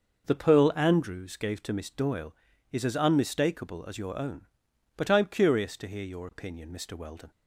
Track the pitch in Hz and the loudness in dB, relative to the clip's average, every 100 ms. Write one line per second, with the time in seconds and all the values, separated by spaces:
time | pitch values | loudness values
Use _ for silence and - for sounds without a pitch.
0 | _ _ - 143 - 147 147 160 156 170 | _ _ -2 0 6 8 8 4 4 2
1 | 139 90 92 - 107 104 - 101 - - | 0 -10 -12 -6 -4 -4 -4 -6 -6 -4
2 | 139 104 78 _ _ _ _ 131 123 113 | -2 -2 -8 _ _ _ _ -4 -4 2
3 | 151 156 120 - 151 170 - 85 - 104 | 4 4 2 0 -2 -2 -12 -10 -10 -8
4 | 95 92 139 - _ _ _ _ _ - | -6 -6 -6 -8 _ _ _ _ _ -8
5 | 156 202 202 - 185 120 98 - 98 101 | 2 2 2 2 4 4 0 -8 -10 -10
6 | 98 90 90 - 98 85 80 87 - 82 | -10 -10 -12 -10 -12 -10 -12 -12 -12 -12
7 | 80 78 76 _ | -12 -14 -18 _